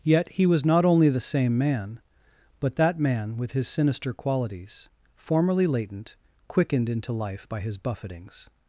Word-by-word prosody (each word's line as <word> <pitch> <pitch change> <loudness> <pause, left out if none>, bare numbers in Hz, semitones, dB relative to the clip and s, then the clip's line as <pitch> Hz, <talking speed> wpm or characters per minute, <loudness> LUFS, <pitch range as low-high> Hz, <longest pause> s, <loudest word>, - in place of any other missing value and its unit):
Yet 160 +2 +3
he 190 - +1
was 170 -4 +3
not 165 +2 +5
only 165 -3 +6
the 130 -2 0
same 125 -1 0
man, 120 -5 -2 0.6
but 135 -2 -2
that 165 +1 +2
man 115 -6 -1
with 120 0 -5
his 130 -2 -2
sinister 140 -4 -1
qualities, 115 -8 -5 0.3
formerly 180 +3 +2
latent, 110 - -5 0.3
quickened 140 -10 +1
into 115 +1 -4
life 105 -3 -7
by 110 - -6
his 105 0 -6
buffetings. 95 -3 -10
130 Hz, 160 wpm, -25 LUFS, 110-160 Hz, 0.6 s, only